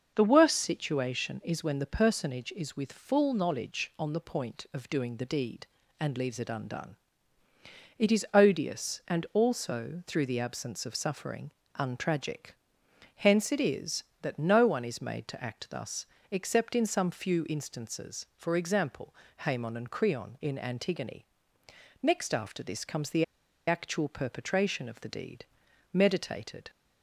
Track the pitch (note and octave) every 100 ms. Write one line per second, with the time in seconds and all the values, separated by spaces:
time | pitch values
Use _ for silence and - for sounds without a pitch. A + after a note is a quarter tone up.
0 | _ - G#3+ D4 D#4+ - - - - D3
1 | B2+ B2 - C3+ - E3 D#3 C#3 C#3+ -
2 | A3 - D3+ B2+ A#2+ G#3+ C#3+ - C#3 -
3 | - C#4 C#4+ A#3 F3 C3+ G#2+ - - -
4 | D3+ D#3 - D#3 A#2+ - - D3 - C#3+
5 | A#2+ A#2 C3+ D#3 A#2+ - - _ _ _
6 | D3+ B2+ C3 A#2 A#2 A2+ G#2+ - - A#2+
7 | _ _ _ _ _ _ - - - -
8 | G#3+ A3 - G3+ G3+ E3 C3 - - -
9 | - E3+ - G#3 A#3+ A#3+ - A#2+ A#2 E3
10 | - E3 C3+ A#2+ A#2+ - B2 G#2+ A#2+ -
11 | D#3+ C#3 - A2+ C#3 _ _ - C3 B2
12 | - D3+ - - - - _ _ _ _
13 | - _ G#3 G#3 - C#4+ A3+ - E3 -
14 | - _ D3 - D#3+ G#3+ A#3+ C#3 A#2+ -
15 | A#2+ A2+ A#2 - A#2+ - - C3 G#2+ -
16 | - _ _ F#3+ - A#3 A3+ A#3+ A3 -
17 | F3+ - F#3 F3 - D3+ - - A2+ -
18 | - - - _ - E3+ E3+ G3+ D3+ -
19 | - - - - D#3 B2+ A#2 A#2 A#2+ -
20 | A3 C3 G#2 A#2+ D3+ C3+ B2 B2 - E3
21 | A#2+ - _ _ _ _ - - - _
22 | C#4+ F4 - C3+ G#2+ - - F2+ - D#3
23 | D3 E3 D#3+ _ _ _ - E3+ - -
24 | D3 - B2+ - - F#3+ G3+ - B2 G#2+
25 | A2 G2+ E2+ - - _ _ _ _ F3+
26 | G3 F#3 - - - - - _ _ _